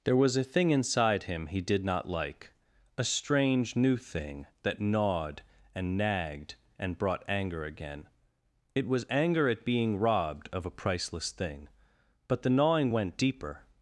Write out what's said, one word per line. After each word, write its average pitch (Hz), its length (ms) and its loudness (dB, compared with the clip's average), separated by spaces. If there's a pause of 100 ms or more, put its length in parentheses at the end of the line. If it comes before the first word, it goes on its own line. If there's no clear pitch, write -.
There 127 120 2
was 131 200 4
a 131 80 2
thing 175 280 2
inside 117 520 2
him 80 240 -4
he 92 140 -2
did 95 240 0
not 92 220 -2
like, 80 460 -6 (440)
a 110 60 -2
strange 131 720 2
new 127 220 4
thing 73 500 -8 (160)
that 101 180 -4
gnawed 98 640 0 (320)
and 92 220 -2
nagged 87 580 -4 (240)
and 87 180 -4
brought 95 300 -2
anger 95 360 -2
again. 76 440 -10 (680)
It 135 140 -2
was 123 220 -2
anger 156 400 2
at 113 160 -4
being 117 320 2
robbed 92 540 0
of 90 140 -6
a 90 60 -4
priceless - 600 -4
thing 76 380 -8 (640)
but 127 120 -2
the 131 60 2
gnawing 143 440 4
went 104 260 -2
deeper. 127 460 -2 (200)